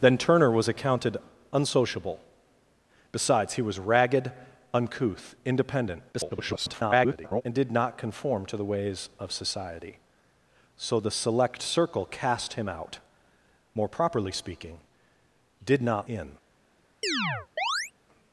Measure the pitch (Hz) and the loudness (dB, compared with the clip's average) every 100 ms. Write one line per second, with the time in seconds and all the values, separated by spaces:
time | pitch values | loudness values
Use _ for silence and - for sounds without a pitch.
0 | 127 127 - 170 139 113 110 - 139 127 | 8 6 4 6 6 4 2 0 0 0
1 | 120 107 - _ _ 135 143 139 117 - | 0 -4 -12 _ _ -2 2 2 2 -2
2 | 92 82 - _ _ _ _ _ _ _ | -8 -10 -16 _ _ _ _ _ _ _
3 | _ 117 - 123 98 - 110 98 95 120 | _ -4 4 4 4 -2 -2 -2 4 6
4 | 123 135 131 - - _ _ 120 120 - | 6 2 0 -12 -20 _ _ -2 -2 0
5 | 123 90 - - 131 127 131 139 113 82 | -2 -2 -12 -8 -2 0 0 -2 -4 -8
6 | - - - - - - - - 110 123 | -8 -8 -6 -6 -6 -6 -6 -4 2 4
7 | 120 - 80 104 123 120 127 117 120 - | 4 0 -4 -2 0 0 2 2 0 -2
8 | 113 - 147 107 95 104 101 101 101 92 | -8 -4 -2 -2 -2 -6 -2 -2 -2 -6
9 | - - 95 - 123 104 90 82 85 - | -10 -12 -10 -6 -6 -6 -8 -10 -14 -18
10 | _ _ _ _ _ _ _ _ - 117 | _ _ _ _ _ _ _ _ 0 0
11 | 104 - 120 113 123 - - - 170 104 | 2 -2 0 2 0 0 -2 0 0 -2
12 | 90 - 131 117 - - 104 82 80 - | -6 -4 -2 -2 -4 -6 -6 -6 -12 -14
13 | _ _ _ _ _ _ _ 110 104 - | _ _ _ _ _ _ _ -4 -4 0
14 | 165 127 95 - - 82 82 80 _ _ | 0 0 -2 -6 -10 -12 -14 -16 _ _
15 | _ _ _ _ _ _ - 139 120 107 | _ _ _ _ _ _ 2 2 4 0
16 | - 110 73 69 _ _ _ _ _ _ | -2 -8 -8 -14 _ _ _ _ _ _
17 | 381 277 180 131 - - 855 1077 - _ | -6 -4 -4 -6 -8 -6 -4 -4 -8 _
18 | _ _ _ | _ _ _